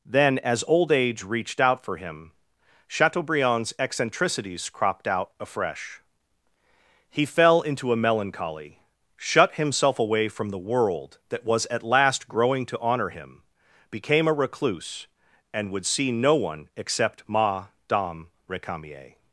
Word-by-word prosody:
Then, 135 +1 +4
as 120 -3 0
old 165 +1 +4
age 120 -7 +2
reached 110 +3 -5
out 130 0 +4
for - - -7
him, 80 -3 -13 0.6
Chateaubriand's 145 -8 +1
eccentricities 120 - -2
cropped - - -2
out - - -1
afresh. - - -7 1.1
He 150 - 0
fell 165 +2 +6
into 135 -5 -3
a 120 - +3
melancholy, 100 -9 -3 0.4
shut - - +5
himself 140 -3 +1
away 110 0 +1
from 105 0 -7
the 100 - -7
world 115 +7 -2
that - - -7
was 115 0 +1
at 120 -1 -5
last 130 +3 +4
growing 125 +2 +1
to - - -7
honor 120 +1 0
him, 65 -1 -17 0.5
became 150 +8 +2
a 155 - +4
recluse, 135 -4 -4 0.5
and 105 -2 -4
would 95 -2 -6
see 135 +6 +1
no 130 +6 +4
one 75 - -4
except - - -2
Ma 100 -3 0 0.2
dame 80 -1 -2 0.2
Recamier. 75 -3 -11
120 Hz, 135 wpm, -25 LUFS, 100-140 Hz, 1.1 s, fell